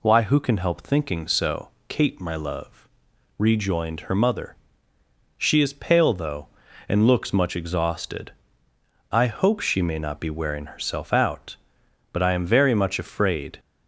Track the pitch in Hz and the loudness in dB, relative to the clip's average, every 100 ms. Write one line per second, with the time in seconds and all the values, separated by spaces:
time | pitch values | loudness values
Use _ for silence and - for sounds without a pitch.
0 | 107 113 101 143 - 104 90 82 - 147 | 4 4 4 2 2 0 0 -4 -2 -2
1 | 147 85 80 - 80 76 - _ _ - | 0 -6 -4 -2 -2 -4 -10 _ _ -2
2 | 151 - 85 80 76 69 - - _ _ | -2 -2 -6 -4 -4 -6 -10 -20 _ _
3 | _ _ _ - 107 110 98 85 82 80 | _ _ _ 0 2 2 0 -2 -2 -6
4 | - 95 120 98 76 - _ _ _ _ | -2 0 2 0 -10 -16 _ _ _ _
5 | _ _ _ _ - 151 143 - - 170 | _ _ _ _ 0 2 2 -4 2 4
6 | 156 92 80 73 - _ _ - - 101 | 4 0 -4 -6 -12 _ _ -20 -2 4
7 | 113 123 - 98 90 90 82 85 82 82 | 4 4 2 0 0 -2 -4 -2 -2 -4
8 | - - - - _ _ _ _ _ _ | -8 -10 -12 -20 _ _ _ _ _ _
9 | _ 110 123 - 190 214 - 92 87 80 | _ 0 0 2 0 2 -2 0 0 0
10 | 76 73 80 78 78 73 76 - - 78 | -4 -4 -6 -4 -4 -4 -8 -10 -8 -8
11 | - 123 107 73 - - _ _ _ _ | -2 0 0 -4 -14 -20 _ _ _ _
12 | _ 87 90 90 87 120 139 110 95 - | _ -2 0 0 2 4 4 2 0 -2
13 | 92 - 101 80 71 - _ _ | -8 -2 0 0 -6 -14 _ _